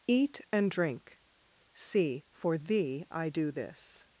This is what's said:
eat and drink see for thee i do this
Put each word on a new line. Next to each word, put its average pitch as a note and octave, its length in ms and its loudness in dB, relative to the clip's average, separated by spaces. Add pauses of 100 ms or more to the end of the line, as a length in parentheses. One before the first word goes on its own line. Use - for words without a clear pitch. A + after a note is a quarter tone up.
eat C4 340 2 (100)
and G3+ 200 4
drink D#3 480 -2 (540)
see D3+ 580 0
for E3 260 0
thee D#3+ 540 0
i E3 180 -2
do D3+ 220 0
this - 540 -10 (160)